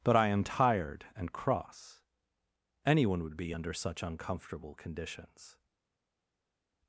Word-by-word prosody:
But 120 - +6
I 110 -2 +8
am 100 0 +3
tired 105 - +2
and 85 -1 -6
cross; - - -3 0.8
anyone 130 - +5
would 80 -1 -8
be 85 -1 -5
under 85 0 -5
such - - -4
uncomfortable 80 -2 -7
conditions. - - -11
90 Hz, 115 wpm, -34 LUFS, 80-115 Hz, 0.8 s, I